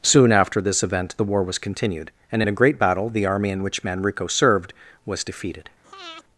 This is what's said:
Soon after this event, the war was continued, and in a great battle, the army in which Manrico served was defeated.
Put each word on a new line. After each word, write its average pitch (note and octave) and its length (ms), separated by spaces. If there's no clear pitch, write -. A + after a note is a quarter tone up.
Soon B2+ 280
after G2+ 300
this F#2+ 220
event, F#2 340
the A2 60
war G2+ 200
was F2+ 160
continued, F#2+ 520
and A2 100
in G#2+ 80
a G#2 60
great B2+ 280
battle, F#2+ 300
the A2 160
army G2+ 240
in F#2+ 140
which - 200
Manrico F#2+ 460
served G2+ 440
was F#2+ 200
defeated. - 460